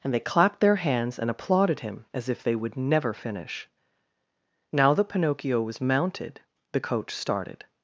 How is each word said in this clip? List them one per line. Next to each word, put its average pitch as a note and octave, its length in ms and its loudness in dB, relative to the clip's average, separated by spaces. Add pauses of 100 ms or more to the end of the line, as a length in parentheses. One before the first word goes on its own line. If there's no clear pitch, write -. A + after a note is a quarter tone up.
and C3+ 100 -2
they A#2+ 60 2
clapped F3 400 2
their G#3 180 6
hands B2 420 0
and A#2 100 0
applauded F#3 520 2
him G#2+ 320 -8
as B2 160 -4
if A#2+ 140 -4
they A#2 120 2
would A2 200 -4
never C3+ 380 0
finish. - 560 -8 (1040)
Now C#3 220 4
that G3+ 160 0
Pinocchio C#3 520 0
was A2+ 200 -6
mounted, C3+ 600 -2 (300)
the C3+ 80 -2
coach - 340 -4
started. - 520 -6 (180)